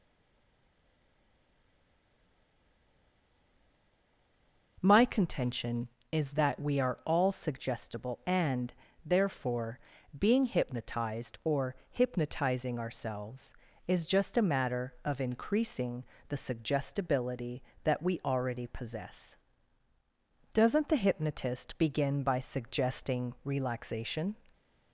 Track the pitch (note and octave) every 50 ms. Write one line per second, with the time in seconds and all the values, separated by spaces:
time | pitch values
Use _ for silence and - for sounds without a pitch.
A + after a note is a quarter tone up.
0 | _ _ _ _ _ _ _ _ _ _ _ _ _ _ _ _ _ _ _ _
1 | _ _ _ _ _ _ _ _ _ _ _ _ _ _ _ _ _ _ _ _
2 | _ _ _ _ _ _ _ _ _ _ _ _ _ _ _ _ _ _ _ _
3 | _ _ _ _ _ _ _ _ _ _ _ _ _ _ _ _ _ _ _ _
4 | _ _ _ _ _ _ _ _ _ _ _ _ _ _ _ - - F#3+ G#3 A3
5 | B3 B3 - G#3+ F3+ - - - B2 B2 - - - A#2+ A#2+ A#2+ A#2 - _ _
6 | _ _ - D#3+ D3 C3+ C#3 D3 D3+ C#3+ - - C#3+ D3 C#3+ C#3 C3 B2+ B2+ -
7 | _ - D#3+ E3+ F#3 G3 G3 - - D3+ C3 - - C3+ A#2+ - - - - A2+
8 | - B2 A#2+ - - F3+ F#3 F#3 E3+ D3 C3 B2 B2 B2 - - - - _ -
9 | - D3+ F3 F#3 G3 G3 - - - C3 A#2+ A#2+ A2+ A2+ A#2+ - - - - -
10 | - - - C3+ G3 G#3+ A#3+ C4+ C4+ A#3 - F3+ - - B2+ A#2 - - - A#2
11 | A#2 A2 A2 A#2 A#2+ - - - _ D#3+ D3+ C#3 C3 B2+ - - - _ - -
12 | B3 B3+ - F#3 D3+ - - - D3+ C3 B2+ B2+ - B2+ A#2+ A#2 A#2 A2+ - -
13 | - A2+ G#2+ G#2 G#2 G#2+ B2 C3+ - - - - - - _ - - - F#3 F3
14 | D#3+ - F#3+ G3 G3 - - A3+ A3 F3 D3 C3+ B2+ B2 B2 B2 B2+ C3 - -
15 | - D3+ C#3 B2 C3+ B2 B2 - - - G3 A3 A#3 - - - B2+ B2 A#2+ B2
16 | B2 - - - - - C#3+ C3+ - - B2 A2+ A2+ - C#3 C#3 C#3 - - -
17 | F3+ - D#3 C3 A#2+ B2 B2+ A#2 A#2+ B2 B2 B2+ - - - - - D#3 D3+ -
18 | D#3+ F3+ F#3+ - - C#3+ C3 B2+ B2+ B2+ B2 B2 B2 - - - B2+ A2+ A#2+ G#2+
19 | F#2 - - - - - - _ _ _ _ _ _ _ _ _ _ _ _ _
20 | _ _ _ _ _ _ _ _ - _ - G#3+ A3 A#3 A#3+ D4+ D4 - - A#3+
21 | G3 G3 - - D#3 D3+ - - - B2 B2 - - - - _ E3 D3+ C3+ -
22 | C#3+ C#3 C#3 C#3+ C3 C3+ B2+ B2+ B2 - - C#3 B2 - - - C3 B2+ - -
23 | - - B2+ B2 B2 B2 A#2 - - C#3 C#3 C#3 C3 B2+ A#2 A#2 - - A#2+ A2
24 | A#2 - - D3+ E3 G3 G#3+ - _ - _ _ _ _ _ _ _ _